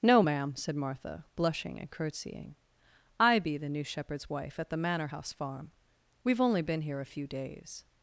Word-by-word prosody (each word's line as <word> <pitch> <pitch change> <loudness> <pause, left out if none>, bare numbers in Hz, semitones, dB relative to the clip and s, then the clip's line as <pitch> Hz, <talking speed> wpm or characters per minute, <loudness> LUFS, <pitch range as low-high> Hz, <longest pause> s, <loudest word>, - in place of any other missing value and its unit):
"No, 235 -1 +10
ma'am," 145 -4 +2
said 150 +3 -2
Martha, 135 +2 -5
blushing 170 +5 0
and 185 - -11
curtsying. 155 -2 -6 0.6
"I 230 0 +9
be 160 -6 -2
the 145 0 -6
new 145 0 -2
shepherd's 145 0 -6
wife 145 0 -6
at 160 0 -4
the 160 - -2
manor 165 -2 0
house 145 -1 -6
farm 140 +1 -7 0.5
we've 250 0 +4
only 235 -9 +5
been 160 0 -1
here 145 -2 -4
a 140 - -6
few 140 +1 -7
days." 135 - -8
150 Hz, 185 wpm, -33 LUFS, 145-170 Hz, 0.6 s, No